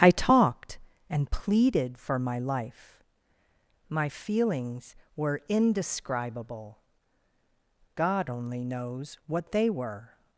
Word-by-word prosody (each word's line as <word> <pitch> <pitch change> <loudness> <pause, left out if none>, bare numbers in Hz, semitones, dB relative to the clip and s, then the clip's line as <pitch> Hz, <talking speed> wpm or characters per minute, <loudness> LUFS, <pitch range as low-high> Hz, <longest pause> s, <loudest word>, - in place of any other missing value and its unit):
I 180 - +14
talked 230 - +5 0.3
and 145 -2 0
pleaded 210 - +2
for 130 +2 -3
my 125 -1 -2
life. 130 -2 -6 0.9
My 155 -1 0
feelings 140 - -2 0.2
were 145 -1 -2
indescribable. 120 - -1 1.2
God 185 +2 +1
only 120 0 -6
knows 125 +3 -7
what 170 +2 -4
they 220 +2 +3
were. 115 - -6
135 Hz, 100 wpm, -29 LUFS, 125-190 Hz, 1.2 s, I